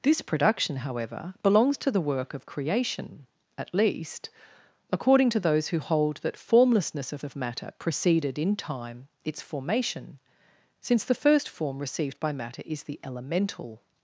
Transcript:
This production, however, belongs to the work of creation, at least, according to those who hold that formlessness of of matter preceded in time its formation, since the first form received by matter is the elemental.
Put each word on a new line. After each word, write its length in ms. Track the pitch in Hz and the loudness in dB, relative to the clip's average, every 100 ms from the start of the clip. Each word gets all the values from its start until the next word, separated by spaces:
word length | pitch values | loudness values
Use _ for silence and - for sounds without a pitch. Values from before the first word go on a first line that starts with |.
This 180 | 262 311 | 2 0
production, 560 | - 151 156 220 - 131 | 0 2 2 2 -4 -4
however, 580 | 131 120 117 117 180 - | -4 -4 -6 -8 -10 0
belongs 340 | 196 208 262 277 | 4 6 4 2
to 120 | 285 | 0
the 100 | 202 | 0
work 320 | 147 135 131 | 0 -2 -4
of 140 | 139 - | -8 -8
creation, 800 | - 139 214 240 - 143 98 135 _ _ - | -6 -2 0 -2 -6 -10 -14 -20 _ _ -10
at 160 | - | -4
least, 560 | 185 214 - 160 - - _ - - _ _ _ | 2 2 0 -8 -12 -16 _ -20 -20 _ _ _
according 380 | - 254 269 262 | 0 6 6 6
to 80 | 220 | 2
those 280 | 175 156 156 | 2 2 2
who 120 | 165 | -4
hold 380 | - 156 151 147 | 0 2 2 0
that 200 | - - | -6 -6
formlessness 760 | - 233 254 226 - 147 131 | 4 6 8 4 2 -6 -8
of 120 | 143 | -8
of 120 | 143 | -8
matter 380 | 139 123 120 104 _ | -4 -4 -4 -12 _
preceded 580 | - - 180 165 147 131 | -4 0 4 4 2 -2
in 180 | 170 | 0
time 520 | 202 - 131 120 120 135 _ | -2 -4 -8 -8 -12 -16 _
its 180 | - - | -8 -8
formation, 760 | - 143 135 233 240 135 120 143 _ _ _ _ _ _ | -8 -6 -2 -2 -2 -8 -12 -18 _ _ _ _ _ _
since 240 | - 240 | 0 0
the 100 | - | 2
first 340 | 247 294 302 - | 2 4 4 2
form 300 | - 147 135 | -6 -4 -4
received 400 | 143 - 143 - | -6 -4 -4 -2
by 120 | 156 | -4
matter 300 | 143 117 - - | -4 -8 -10 -8
is 180 | 151 | -8
the 160 | - 139 | -8 -10
elemental. 760 | 135 123 131 170 202 - 120 110 _ _ | -8 -8 -2 0 0 -4 -12 -14 _ _